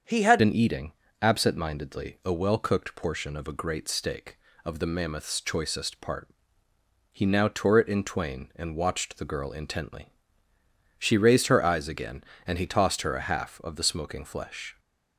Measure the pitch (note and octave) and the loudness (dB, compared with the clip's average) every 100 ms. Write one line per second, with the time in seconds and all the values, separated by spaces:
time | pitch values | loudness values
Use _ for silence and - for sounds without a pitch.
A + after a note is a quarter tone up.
0 | - A3+ G#3 A#3+ G#3+ - A#2 C#2 D2+ _ | 0 2 6 8 6 4 0 0 -8 _
1 | _ _ G#2+ A2 A2+ - D#2+ D2 - - | _ _ 2 4 2 0 -4 -4 -8 -8
2 | - - F#2 E2+ F#2+ G#2+ - F#2+ - - | -10 -8 -4 -2 0 0 2 -2 -2 -6
3 | E2+ D2+ D2 D2 C#2+ D2 E2+ D#2 - - | -6 -4 -6 -8 -8 -6 -6 -6 -4 -4
4 | - B1 - - _ _ F2 D2+ E2+ E2+ | -4 -6 -12 -20 _ _ -8 -4 -2 -2
5 | E2+ D2+ - - - E2+ D2+ D2+ C#2+ - | -2 -4 -6 -6 -2 -4 -4 -6 -8 -8
6 | - C#2+ - _ _ _ _ _ _ _ | -8 -8 -8 _ _ _ _ _ _ _
7 | _ - G2 G2+ G#2 - G2+ A2+ A2 G2+ | _ -2 2 4 2 2 4 6 4 -2
8 | G2 - D#2 C2 C#2 - E2+ D#2 F2 - | -2 -4 -4 -6 -12 -8 -6 -2 -2 -2
9 | - - D2 D2 C#2 D2 D2+ F2 - - | -8 -8 -8 -6 -6 -8 -6 -6 -8 -12
10 | - _ _ _ _ _ _ _ _ _ | -18 _ _ _ _ _ _ _ _ _
11 | - A2 A2+ B2 - C3 E2+ E2 D2+ D2+ | 2 6 8 6 6 4 4 0 -2 -8
12 | A1 - - - - F2 F2 - F#2 - | -8 -10 -16 -12 -4 -2 0 4 4 2
13 | D#2+ C2+ - E2 - - - D#2 - F2 | -2 -4 -2 -4 -4 -10 -12 -2 -2 -2
14 | D2 C2+ C#2+ - - - - - _ _ | -8 -10 -10 -10 -10 -12 -14 -16 _ _
15 | _ | _